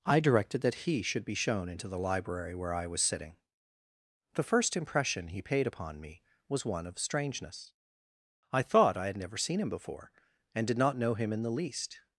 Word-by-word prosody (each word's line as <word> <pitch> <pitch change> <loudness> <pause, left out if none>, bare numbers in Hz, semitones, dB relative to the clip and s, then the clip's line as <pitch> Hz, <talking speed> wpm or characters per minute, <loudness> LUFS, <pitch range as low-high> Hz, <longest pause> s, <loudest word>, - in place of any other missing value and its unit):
I 145 - +6
directed 130 -4 +4
that 125 -2 0
he 170 -3 +1
should - - -1
be 105 - -5
shown 100 -6 0
into 90 +2 -9
the 95 -1 -6
library 90 -2 -3
where 90 -1 -4
I 85 0 -3
was 85 - +1
sitting. 80 +3 +1 1.0
The - - 0
first 240 0 +4
impression 140 - 0
he 95 +3 -9
paid 135 +7 +1
upon 80 -9 -7
me 80 +3 -15 0.3
was 140 -2 -2
one 85 -8 -4
of 90 - -12
strangeness. 145 -3 -3 0.8
I - - +3
thought - - +7
I 90 +1 -3
had 100 0 -4
never 90 -2 -8
seen - - +1
him - - -1
before, - - -9 0.4
and 110 0 +1
did 125 -1 0
not 135 0 +4
know 115 -1 +1
him 110 -1 -2
in 110 - -2
the 115 0 -2
least. 150 +1 -4
110 Hz, 200 wpm, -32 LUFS, 90-135 Hz, 1.0 s, thought